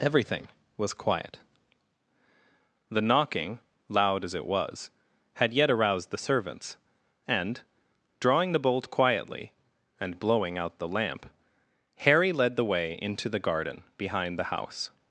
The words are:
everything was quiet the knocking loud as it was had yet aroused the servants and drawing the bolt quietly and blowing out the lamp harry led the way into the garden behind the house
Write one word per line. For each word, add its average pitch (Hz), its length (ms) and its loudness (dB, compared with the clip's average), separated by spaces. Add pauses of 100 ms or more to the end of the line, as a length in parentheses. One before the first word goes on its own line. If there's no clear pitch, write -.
everything 135 460 0 (300)
was 104 180 -2
quiet - 420 -2 (1500)
the 107 140 2
knocking 117 560 2 (280)
loud 98 360 2
as 87 100 -6
it 80 140 -6
was 92 420 -4 (440)
had 113 200 0
yet 143 160 4
aroused 104 400 2
the - 80 -6
servants 104 600 -4 (500)
and 107 340 -2 (580)
drawing 160 320 2
the 160 80 2
bolt 131 300 0
quietly - 600 0 (480)
and 90 200 -6
blowing 104 380 2
out 85 220 -6
the 85 80 -6
lamp 98 420 -4 (680)
harry 170 360 4
led 123 220 2
the 120 100 2
way 85 340 0
into 104 300 -4
the 104 100 -2
garden 80 440 -2 (140)
behind 92 420 -4
the 90 60 -2
house - 440 -6 (200)